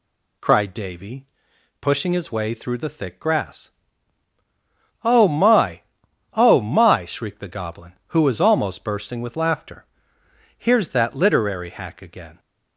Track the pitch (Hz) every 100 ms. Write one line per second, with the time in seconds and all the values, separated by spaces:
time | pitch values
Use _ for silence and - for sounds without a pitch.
0 | _ _ _ _ - 117 104 101 98 87
1 | 98 131 _ _ _ _ _ _ - 143
2 | 180 180 156 110 110 113 - 120 147 -
3 | 95 _ 160 160 85 - - _ _ _
4 | _ _ _ _ _ _ _ _ _ _
5 | 226 247 196 151 196 214 98 85 _ _
6 | _ _ _ - 240 151 107 165 233 113
7 | 87 - 107 - 95 98 87 85 87 _
8 | _ 165 151 110 196 190 101 - - 104
9 | - 120 120 156 160 156 - - _ _
10 | _ _ _ _ _ _ - 247 180 127
11 | 117 131 190 147 104 92 87 - 90 -
12 | 90 92 82 80 _ _ _